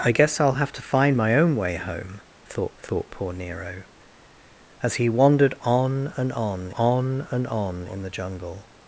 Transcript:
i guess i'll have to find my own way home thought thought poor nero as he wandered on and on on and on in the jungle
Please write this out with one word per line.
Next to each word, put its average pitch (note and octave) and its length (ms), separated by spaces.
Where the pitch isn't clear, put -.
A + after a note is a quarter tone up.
i B2 80
guess D3 300
i'll C#3 120
have C3+ 200
to - 80
find C3+ 360
my A2+ 200
own D#3+ 200
way F2+ 200
home F#2 460
thought - 340
thought - 340
poor F#2 220
nero F2+ 500
as A#2 140
he A#2+ 120
wandered C#3 540
on C3 560
and B2+ 160
on F#2+ 400
on B2+ 580
and B2 160
on F#2 400
in G2 160
the F#2+ 80
jungle F#2 580